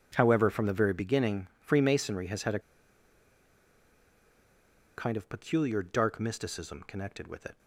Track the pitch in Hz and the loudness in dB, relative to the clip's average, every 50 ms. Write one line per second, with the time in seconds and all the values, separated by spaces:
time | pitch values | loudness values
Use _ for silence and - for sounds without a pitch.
0 | _ _ - - 123 117 117 107 110 101 - - 110 104 98 92 107 101 95 87 | _ _ 2 4 6 6 6 6 4 2 2 2 0 0 2 2 2 2 2 -2
1 | 101 95 131 139 127 110 101 98 92 - _ _ _ - 151 147 135 135 139 139 | -2 0 0 2 2 0 -2 -4 -8 -12 _ _ _ 2 4 4 6 4 2 2
2 | - - 104 92 92 90 104 98 - 117 104 - _ _ _ _ _ _ _ _ | 0 -2 -4 -4 -4 -6 -6 -4 -4 -4 -4 -4 _ _ _ _ _ _ _ _
3 | _ _ _ _ _ _ _ _ _ _ _ _ _ _ _ _ _ _ _ _ | _ _ _ _ _ _ _ _ _ _ _ _ _ _ _ _ _ _ _ _
4 | _ _ _ _ _ _ _ _ _ _ _ _ _ _ _ _ _ _ _ - | _ _ _ _ _ _ _ _ _ _ _ _ _ _ _ _ _ _ _ -6
5 | - 123 110 107 - _ - - - - - 160 156 131 110 104 92 90 - 123 | -4 -4 -4 -4 -6 _ -14 -14 -6 -2 0 2 2 2 0 -2 -2 0 0 2
6 | 113 110 - - 110 113 110 - - 104 - - 82 - 76 76 - - - 98 | 2 2 0 -2 -4 -4 -4 -4 -6 -8 -6 -10 -10 -10 -12 -14 -14 -10 -8 -8
7 | 95 98 - - 85 80 85 85 - - - _ _ | -8 -8 -8 -12 -12 -12 -12 -12 -12 -14 -16 _ _